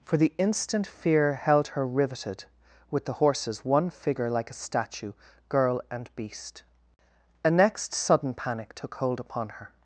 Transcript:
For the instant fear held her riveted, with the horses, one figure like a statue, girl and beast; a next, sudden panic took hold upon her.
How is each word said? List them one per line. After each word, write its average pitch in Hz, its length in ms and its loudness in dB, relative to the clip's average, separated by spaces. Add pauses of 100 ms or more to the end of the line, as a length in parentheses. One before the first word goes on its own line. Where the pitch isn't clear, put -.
For - 140 0
the 156 200 4
instant 208 480 0
fear 151 500 2
held 147 340 4
her 135 180 -2
riveted, 127 580 -2 (440)
with 143 160 -4
the 131 80 -6
horses, 131 500 0
one 143 260 2
figure 131 400 -2
like 117 200 -2
a - 40 -14
statue, - 600 -6 (340)
girl 127 420 2
and 120 260 -10
beast; - 480 -12 (800)
a 160 80 4
next, 185 420 2
sudden 147 400 2
panic 113 400 -8
took - 220 -12
hold 127 240 -2
upon 117 300 -8
her. - 220 -18 (140)